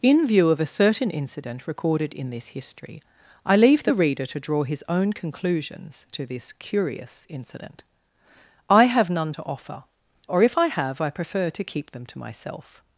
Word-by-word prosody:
In 290 Hz, +6 st, +6 dB
view 195 Hz, -, +5 dB
of 160 Hz, -1 st, +2 dB
a 160 Hz, -, 0 dB
certain 210 Hz, -, +2 dB
incident 135 Hz, -4 st, -9 dB
recorded 155 Hz, -1 st, -2 dB
in 130 Hz, -2 st, -8 dB
this 120 Hz, -1 st, -10 dB
history -, -, -14 dB, 0.4 s
I 195 Hz, -, +5 dB
leave 245 Hz, +8 st, +7 dB
the -, -, +3 dB
reader 145 Hz, -7 st, +1 dB
to 145 Hz, -, -8 dB
draw 150 Hz, +1 st, -2 dB
his 145 Hz, 0 st, -6 dB
own 190 Hz, +4 st, +1 dB
conclusions 170 Hz, -1 st, -6 dB
to 140 Hz, -4 st, -7 dB
this 125 Hz, -2 st, -10 dB
curious 190 Hz, -11 st, -5 dB
incident. 130 Hz, -6 st, -14 dB, 0.9 s
I 215 Hz, +4 st, +9 dB
have 240 Hz, -6 st, +3 dB
none 160 Hz, -3 st, -2 dB
to -, -, -11 dB
offer, -, -, -10 dB, 0.4 s
or 180 Hz, +4 st, +2 dB
if 245 Hz, +7 st, +4 dB
I 335 Hz, -, +5 dB
have 135 Hz, -, -4 dB
I 155 Hz, -2 st, -1 dB
prefer 175 Hz, +2 st, -4 dB
to 200 Hz, -, -6 dB
keep 155 Hz, -6 st, -9 dB
them 125 Hz, -1 st, -14 dB
to 65 Hz, -, -16 dB
myself. -, -, -13 dB
160 Hz, 180 wpm, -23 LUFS, 140-200 Hz, 0.9 s, I